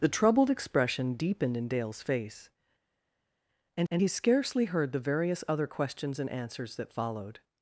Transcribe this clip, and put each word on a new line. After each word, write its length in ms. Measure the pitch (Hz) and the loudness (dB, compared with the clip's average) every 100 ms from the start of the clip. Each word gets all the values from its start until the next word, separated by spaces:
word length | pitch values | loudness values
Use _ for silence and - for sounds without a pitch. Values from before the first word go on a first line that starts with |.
The 80 | 156 | 2
troubled 400 | - 220 226 269 | 6 6 6 4
expression 640 | 269 - 143 123 - 127 | 2 2 2 2 0 -2
deepened 420 | 120 165 202 127 | 0 -2 0 0
in 120 | 120 117 | 0 -2
Dale's 340 | 123 110 110 | -2 -2 -6
face, 480 | - 127 107 - - _ _ _ _ _ _ _ _ _ _ _ _ - | -2 -2 -2 -12 -20 _ _ _ _ _ _ _ _ _ _ _ _ -4
and 100 | 170 | -2
and 100 | 170 | 2
he 100 | 190 | 0
scarcely 560 | - 240 262 262 247 | 2 2 2 2 -2
heard 260 | 226 170 143 | 0 0 0
the 80 | 135 | -2
various 420 | 127 147 175 175 - | 0 0 0 -2 -2
other 180 | 156 | -2
questions 540 | 147 - 139 - 143 139 | -2 -2 -4 -2 -6 -4
and 100 | 135 | -4
answers 460 | 127 117 - 117 | -4 -8 -8 -10
that 160 | - 110 | -8 -8
followed. 480 | - 117 107 101 110 _ _ | -4 -4 -4 -8 -14 _ _